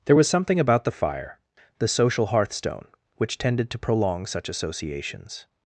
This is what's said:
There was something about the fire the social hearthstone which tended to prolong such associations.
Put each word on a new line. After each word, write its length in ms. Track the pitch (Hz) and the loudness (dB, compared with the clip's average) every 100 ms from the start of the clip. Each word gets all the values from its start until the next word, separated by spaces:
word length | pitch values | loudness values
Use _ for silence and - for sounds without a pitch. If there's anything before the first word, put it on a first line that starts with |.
There 100 | - | 6
was 160 | 147 147 | 6 6
something 280 | 180 185 180 | 2 2 2
about 280 | 120 120 - | 4 2 2
the 60 | |
fire 460 | - 78 69 73 - _ _ _ _ | -2 -4 -4 -10 -16 _ _ _ _
the 100 | 113 | -2
social 400 | - 123 120 107 | 2 2 2 2
hearthstone 580 | 117 101 - - - - _ _ _ | 2 0 -4 -6 -8 -14 _ _ _
which 200 | 110 - | -4 -2
tended 320 | 131 120 120 | 0 0 -2
to 80 | - | -4
prolong 480 | - 113 101 90 95 | 0 2 2 -2 -6
such 220 | 87 - | -8 -8
associations. 960 | - 80 78 80 71 - 50 50 - - _ | -6 -6 -6 -6 -6 -8 -12 -16 -18 -20 _